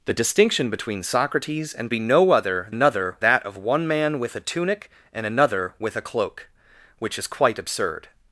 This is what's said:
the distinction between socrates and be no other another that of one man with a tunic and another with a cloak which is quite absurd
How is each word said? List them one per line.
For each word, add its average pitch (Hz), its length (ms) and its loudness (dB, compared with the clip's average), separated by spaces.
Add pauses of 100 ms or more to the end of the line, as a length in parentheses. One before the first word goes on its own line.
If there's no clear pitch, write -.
the - 100 -2
distinction 143 560 2
between 104 320 -6
socrates 147 720 -2
and 113 160 -6
be 113 100 -2
no 147 320 4
other 95 400 2
another 110 480 0
that 117 260 4
of 98 120 -10
one 135 300 0
man 151 320 0
with 117 180 -4
a 101 40 -6
tunic 185 480 -4 (240)
and 110 140 -6
another 107 520 2
with 107 180 -4
a 110 40 -4
cloak - 480 -4 (500)
which 107 200 -4
is - 80 -8
quite 120 320 0
absurd 92 480 -6 (240)